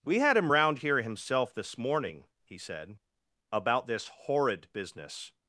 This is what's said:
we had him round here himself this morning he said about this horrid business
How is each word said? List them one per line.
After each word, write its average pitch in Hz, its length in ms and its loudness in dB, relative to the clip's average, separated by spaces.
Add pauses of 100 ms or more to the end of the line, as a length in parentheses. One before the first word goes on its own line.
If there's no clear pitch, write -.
we 185 160 2
had 277 180 6
him 170 140 4
round 151 300 4
here 139 240 0
himself 113 540 -2
this - 240 -8
morning 117 460 -2 (200)
he 90 140 -16
said 87 400 -12 (520)
about 117 360 0
this 113 220 -4
horrid 135 640 -2
business - 580 -10 (180)